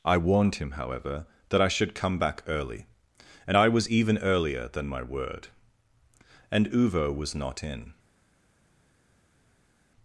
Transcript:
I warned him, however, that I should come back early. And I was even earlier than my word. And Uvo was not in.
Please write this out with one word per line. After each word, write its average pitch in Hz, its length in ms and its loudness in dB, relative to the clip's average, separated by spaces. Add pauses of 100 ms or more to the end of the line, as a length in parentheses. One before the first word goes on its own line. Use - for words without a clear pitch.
I 87 140 4
warned 95 380 4
him, 71 160 -8
however, 69 560 -8 (220)
that 98 120 4
I 95 60 4
should 92 260 0
come 92 240 -2
back 80 300 -2
early. 67 400 -6 (580)
And 98 120 2
I 104 120 8
was 113 220 2
even 110 300 2
earlier 78 500 0
than 71 180 -8
my 65 160 -6
word. 64 460 -8 (1000)
And 104 220 2
Uvo 92 420 2
was 71 220 -6
not 69 300 -6
in. 67 280 -10 (2000)